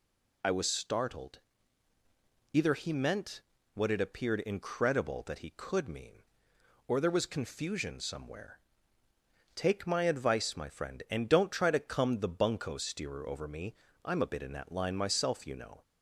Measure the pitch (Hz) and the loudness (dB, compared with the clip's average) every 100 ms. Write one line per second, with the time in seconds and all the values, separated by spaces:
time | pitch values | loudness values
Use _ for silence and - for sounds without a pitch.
0 | _ _ _ _ 98 92 90 - - 110 | _ _ _ _ 0 2 0 -2 0 0
1 | 127 80 64 - _ _ _ _ _ _ | 0 -6 -12 -16 _ _ _ _ _ _
2 | _ _ _ _ _ 143 156 139 170 147 | _ _ _ _ _ 2 4 0 0 0
3 | 135 202 - - _ _ _ - 107 104 | 2 0 -4 -14 _ _ _ -2 0 2
4 | 98 - 120 107 107 98 - - 120 135 | 0 -2 0 0 0 -6 -6 0 2 2
5 | 73 64 - - 80 - - 190 131 69 | 0 -6 -6 -8 -8 -12 -2 -2 -2 -10
6 | 60 52 _ _ _ _ _ _ - 123 | -12 -20 _ _ _ _ _ _ 0 2
7 | 165 175 - 151 120 - 160 202 92 67 | 4 2 0 -2 -4 -4 -4 -2 -4 -4
8 | - - 64 107 104 - _ _ _ _ | -6 -8 -10 -14 -16 -20 _ _ _ _
9 | _ _ _ _ _ - 165 196 170 175 | _ _ _ _ _ 0 2 2 0 2
10 | 175 143 123 113 - 85 73 - 67 65 | 2 4 4 4 2 -4 -8 -6 -8 -8
11 | - 110 113 160 196 - 175 151 - - | -4 -2 6 6 6 2 2 2 0 0
12 | 127 117 98 85 107 110 - 69 - - | 2 2 0 4 4 4 -4 -4 -6 -6
13 | 73 69 - 71 76 76 98 - _ _ | -6 -6 -6 -6 -6 -6 -8 -10 _ _
14 | - 175 101 87 67 71 - 87 92 95 | -4 0 0 -2 -6 -8 -6 -2 -2 0
15 | 98 - 135 120 - 67 113 - _ _ | 0 2 0 -2 -6 -10 -10 -16 _ _